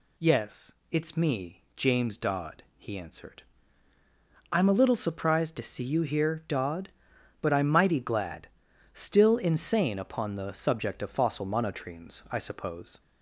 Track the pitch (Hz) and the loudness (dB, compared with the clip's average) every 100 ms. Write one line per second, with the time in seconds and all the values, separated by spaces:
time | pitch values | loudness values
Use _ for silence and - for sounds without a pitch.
0 | _ _ 160 131 104 - - _ _ 165 | _ _ 2 2 0 -12 -18 _ _ -4
1 | - - 165 110 87 87 _ - 131 123 | -2 0 0 0 -6 -14 _ 0 2 2
2 | 120 104 107 95 82 - - _ - 98 | 0 -2 -2 -2 -6 -14 -20 _ -10 -10
3 | 82 - - - _ _ _ _ _ _ | -8 -12 -14 -18 _ _ _ _ _ _
4 | _ _ _ - _ 160 190 196 254 233 | _ _ _ -20 _ 2 4 6 4 4
5 | - 160 160 160 160 - - - 123 156 | 0 -2 0 2 0 -4 -4 -4 0 0
6 | 160 151 156 160 160 139 135 165 196 _ | 0 0 0 -2 -4 -2 -2 -4 -8 _
7 | _ - - _ 156 143 143 160 190 151 | _ -20 -20 _ 0 2 6 6 4 2
8 | 120 110 92 78 - _ _ _ _ - | 0 -2 -2 -8 -16 _ _ _ _ -6
9 | - 202 220 233 190 160 - 220 147 98 | 2 6 6 6 2 2 2 2 2 -2
10 | 95 - 107 98 98 - - 117 107 - | -6 -4 -4 -4 -6 -2 -2 0 -2 -4
11 | 104 - 120 - 98 107 113 - - 85 | -6 0 0 0 -2 -2 -2 -6 -12 -14
12 | 82 - - 117 - - 92 85 - - | -14 -14 -8 -6 -6 -6 -8 -8 -12 -14
13 | _ _ | _ _